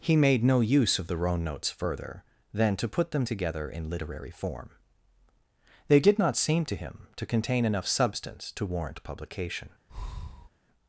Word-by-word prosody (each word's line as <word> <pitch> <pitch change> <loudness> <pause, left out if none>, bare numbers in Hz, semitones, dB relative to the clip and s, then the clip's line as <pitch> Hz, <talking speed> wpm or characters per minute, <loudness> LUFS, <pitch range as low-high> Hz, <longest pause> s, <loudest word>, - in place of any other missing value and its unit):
He 165 - +4
made 135 -6 +5
no 130 0 +5
use 120 0 +4
of 95 - -6
the 85 - -4
Rhone 85 0 -1
notes 75 -4 -3
further - - -6 0.3
than 105 -1 +2
to 115 - -2
put 170 +9 -1
them 140 -6 0
together 85 -9 -4
in 80 -1 -8
literary 85 -2 -7
form. - - -8 1.2
They 145 -1 +9
did 205 +6 +6
not 205 - +2
seem 160 +2 +3
to - - -4
him - - -12
to - - -6
contain 120 +1 0
enough 100 -4 -1
substance - - -1
to - - -4
warrant 85 -7 -6
publication. 90 -2 -8
110 Hz, 165 wpm, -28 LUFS, 85-135 Hz, 1.2 s, They